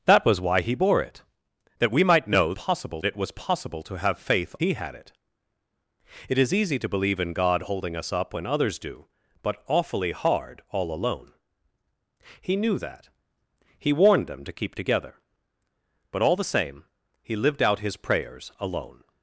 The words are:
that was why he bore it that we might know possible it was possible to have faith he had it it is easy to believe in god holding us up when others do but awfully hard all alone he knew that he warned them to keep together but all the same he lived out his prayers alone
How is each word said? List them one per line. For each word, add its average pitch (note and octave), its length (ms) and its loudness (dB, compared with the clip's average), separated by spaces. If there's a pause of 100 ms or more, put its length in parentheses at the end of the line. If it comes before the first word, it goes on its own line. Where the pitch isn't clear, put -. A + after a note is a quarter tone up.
that G#3 200 6
was F#2+ 160 4
why F#2 200 2
he A#2 140 -2
bore D#3 260 2
it - 220 -10 (560)
that G#2+ 120 2
we C#3+ 120 4
might F3 240 4
know F#2 260 4
possible - 520 -4
it G2+ 120 -2
was G2 160 -4
possible - 500 -6
to F#2 160 -10
have F#2+ 200 0
faith F#2 400 0
he F3 160 0
had F2+ 200 -8
it - 180 -20 (1160)
it B2+ 100 0
is C3 160 4
easy F#3+ 240 0
to A2 100 -4
believe G2 320 0
in E2+ 140 -2
god F2+ 300 2
holding F2+ 320 -4
us E2 160 -6
up F#2 220 -4
when F2 120 -6
others B2+ 320 -2
do C#2+ 300 -12 (340)
but - 260 -4
awfully A2 440 0
hard - 580 -2
all F2 240 -2
alone D#2+ 380 -4 (1080)
he F#3 160 -2
knew G#3 220 0
that C#2+ 320 -12 (680)
he D3 140 0
warned D#3 360 4
them C#2 180 -12
to - 60 -10
keep - 220 -6
together G2 420 -2 (920)
but F#2+ 120 -2
all D3 140 4
the G3 160 -6
same D2 340 -4 (360)
he A2+ 140 -6
lived C3+ 260 0
out G#2 180 2
his G2+ 180 -6
prayers C2 600 -4
alone C#2 460 -6 (180)